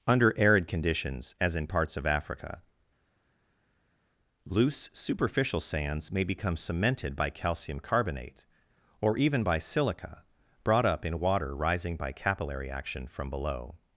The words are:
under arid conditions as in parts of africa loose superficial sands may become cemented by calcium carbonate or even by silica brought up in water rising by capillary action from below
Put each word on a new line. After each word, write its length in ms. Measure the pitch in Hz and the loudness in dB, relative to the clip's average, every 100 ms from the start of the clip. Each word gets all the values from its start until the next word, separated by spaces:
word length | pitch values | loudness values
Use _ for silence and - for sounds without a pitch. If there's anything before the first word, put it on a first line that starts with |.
| - | 4
under 260 | 123 113 | 6 6
arid 320 | - 104 104 85 | 6 6 6 4
conditions 680 | 85 80 78 69 65 - - | 0 2 0 -2 -6 -10 -2
as 160 | 90 | 0
in 120 | 82 76 | 0 0
parts 280 | 90 80 | 0 0
of 120 | 78 76 | 0 2
africa 560 | 76 - - - - _ _ _ _ _ _ _ _ _ _ _ _ _ _ _ _ _ _ | 0 -2 -10 -10 -12 _ _ _ _ _ _ _ _ _ _ _ _ _ _ _ _ _ _
loose 460 | - 92 131 151 - | -2 2 2 2 -8
superficial 680 | - - - 127 - 135 82 | -6 -4 -2 0 0 0 0
sands 500 | - 78 73 76 - | -2 -2 -2 -4 -2
may 140 | 95 | -2
become 320 | 92 95 101 80 | 0 0 -2 -2
cemented 580 | - 85 110 131 71 | -2 0 0 0 -4
by 160 | 69 71 | -2 -4
calcium 480 | - 85 85 - 69 | -2 -4 -2 -4 -8
carbonate 680 | - 117 101 69 62 - _ _ _ _ _ _ | 0 0 0 -4 -10 -16 _ _ _ _ _ _
or 160 | 107 110 | 0 2
even 280 | 147 139 | 2 2
by 140 | 95 82 | 2 0
silica 680 | - 151 135 - - - _ _ _ _ | 0 0 0 -2 -12 -16 _ _ _ _
brought 200 | - 113 | 2 4
up 200 | 113 78 | 4 2
in 160 | 82 80 | -2 0
water 340 | 90 98 69 | 2 2 -2
rising 420 | 69 80 90 87 80 | -2 0 0 -2 -4
by 140 | 69 | -6
capillary 580 | - 101 98 76 67 67 | -4 -4 -2 -4 -6 -6
action 380 | 67 - - 64 | -8 -8 -10 -10
from 240 | - 67 | -8 -6
below 460 | 67 71 65 60 78 _ | -4 -4 -4 -10 -16 _